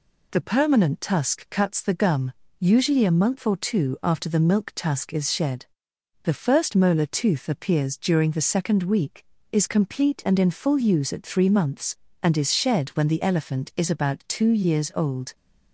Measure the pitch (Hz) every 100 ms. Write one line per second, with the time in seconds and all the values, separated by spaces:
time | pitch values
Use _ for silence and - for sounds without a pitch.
0 | _ _ _ 180 - 233 302 262 165 156
1 | - 185 135 - - - 202 - - 175
2 | 196 143 131 - - _ 175 226 254 269
3 | 202 170 208 262 220 196 - 220 135 131
4 | 175 165 165 160 160 202 - - 160 139
5 | - 156 147 - 151 127 - _ _ _
6 | _ _ - 143 - 285 330 190 185 160
7 | 151 - 233 147 - 147 - 165 139 -
8 | - 160 156 156 - 196 185 208 180 214
9 | 139 - _ - _ 214 - 214 196 -
10 | 285 277 196 190 185 - 277 285 226 170
11 | 135 - - 190 190 208 151 135 - -
12 | - _ 175 156 143 - 262 208 135 -
13 | 151 160 190 180 - 131 139 - 170 165
14 | 143 139 - - 226 226 185 156 151 -
15 | 151 131 131 - _ _ _